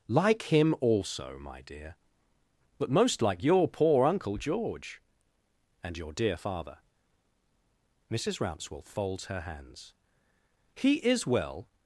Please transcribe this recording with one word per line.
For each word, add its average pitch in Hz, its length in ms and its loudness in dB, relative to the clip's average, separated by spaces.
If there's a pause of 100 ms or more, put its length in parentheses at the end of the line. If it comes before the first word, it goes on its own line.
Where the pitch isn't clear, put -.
"Like 185 460 2
him, 156 280 6
also, 92 580 0
my 67 220 -14
dear 73 340 -14 (800)
but - 120 -2
most 202 320 2
like 95 220 0
your 170 240 6
poor 147 400 4
uncle 202 320 -2
George! 147 640 -6 (800)
And 87 160 -8
your 78 140 -10
dear 98 260 0
father." 85 420 -8 (1300)
Missus 143 320 -4
Rouncewell 80 460 -8
folds 95 400 -6
her 95 160 -6
hands. 73 540 -14 (800)
"He 285 280 2
is 247 220 2
well?" 87 440 -2 (160)